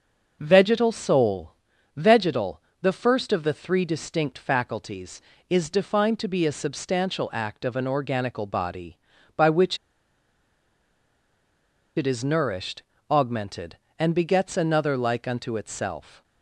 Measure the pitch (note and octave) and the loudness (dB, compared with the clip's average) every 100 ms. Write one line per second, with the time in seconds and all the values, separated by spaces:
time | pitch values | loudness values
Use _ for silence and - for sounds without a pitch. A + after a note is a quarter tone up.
0 | _ _ _ _ D3+ F#3 G3 A#3 A#3 A3 | _ _ _ _ 8 8 8 4 2 0
1 | - D3 A2+ F#2+ D#2+ _ _ _ _ - | 2 4 4 0 -8 _ _ _ _ 0
2 | F3+ A#3 F#3 C3 F#2+ - _ _ F#3+ F3+ | 6 6 4 -2 -4 -8 _ _ -2 2
3 | A#3+ B3+ - G3 D3+ C#3+ - F#3 E3+ E3 | 0 0 0 0 0 -4 -2 -2 0 -4
4 | - E3 D3+ - - C3 A#2+ A2 - F#2+ | -4 -2 -2 -4 0 0 0 -8 -8 -12
5 | F2+ - _ _ _ F3+ D3+ G3 - G#3 | -12 -18 _ _ _ 0 0 -4 0 0
6 | G#3+ A3+ G#3+ F3+ D#3 - D3+ - - F3+ | 0 0 -4 -2 -2 -2 -6 -8 -4 -2
7 | F#3 - C3 A2+ G#2+ - B2+ B2 C3 C#3 | -2 -4 -6 -4 -6 -6 -6 -4 -4 -4
8 | C#3 C3 B2+ - G#2 G#2 F2+ F2 E2+ - | -2 -4 -4 -6 -6 -4 -4 -8 -14 -18
9 | _ _ _ - D#3 D#3+ F#3 - _ _ | _ _ _ 2 2 4 0 -2 _ _
10 | _ _ _ _ _ _ _ _ _ _ | _ _ _ _ _ _ _ _ _ _
11 | _ _ _ _ _ _ _ _ _ - | _ _ _ _ _ _ _ _ _ -4
12 | C3+ B2 C3+ D#3+ C3+ F#2 - - _ _ | -2 -2 -2 -2 -2 -4 -10 -14 _ _
13 | _ D3 B2 A#2 G2+ - E2+ - _ _ | _ 2 2 -4 -6 -10 -14 -16 _ _
14 | E3 E3 E3 F#3 G3 F#3+ D#3+ D#3 D3 C3+ | 0 0 2 0 0 -2 0 0 0 -2
15 | A#2+ A#2+ - B2 - A2 - - G2+ D#2 | -2 -2 -4 -6 -6 -8 -8 -8 -6 -8
16 | - - _ _ | -14 -20 _ _